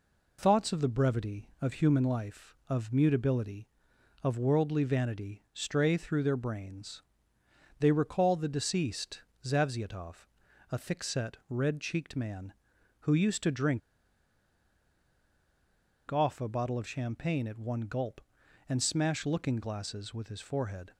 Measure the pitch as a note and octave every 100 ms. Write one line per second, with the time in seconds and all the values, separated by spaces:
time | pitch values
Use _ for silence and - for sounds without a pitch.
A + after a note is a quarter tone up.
0 | _ _ _ - F#3+ G#3+ - E3+ C#3+ A#2+
1 | C3 A#2 G#2 G2+ - _ C3+ - D#3 C#3
2 | B2+ A#2+ G#2 - - _ _ C3 A2 B2+
3 | D3+ C#3 C3+ B2+ G#2 G2+ - _ _ _
4 | _ _ C#3 A#2 B2+ D3+ D3+ D3+ C3+ C3
5 | B2 G#2 G2+ G#2 _ - - C#3+ D3+ E3+
6 | - D#3 C#3+ C3+ A#2+ G#2+ F#2+ G2 G#2 -
7 | _ _ _ _ _ _ _ _ D3 D3+
8 | D#3 - F3+ F3+ D3+ C#3 - F#3 C#3 -
9 | - - _ _ B2+ C#3+ D3 A#2+ G#2 G2
10 | E2+ - _ _ _ _ _ A#2+ - B2+
11 | - C3+ A2+ - _ B2 C#3 D3 - E3
12 | - C3+ A2 G2 F#2+ - _ _ _ _
13 | - D#3 G#3 - E3+ B2+ D3 B2 _ _
14 | _ _ _ _ _ _ _ _ _ _
15 | _ _ _ _ _ _ _ _ _ _
16 | - D3 C#3+ - A#2 A#2+ B2 A#2+ A2+ -
17 | A#2+ A2+ E3 D#3 A2+ A2 A2+ A#2+ A2 B2+
18 | B2 - _ _ _ _ - C3 - D#3
19 | D#3 D#3 C#3+ D#3+ - A#2+ A2 G#2 G2+ G#2
20 | G2 A2+ A2 G2+ - C#3 A2 G2 E2+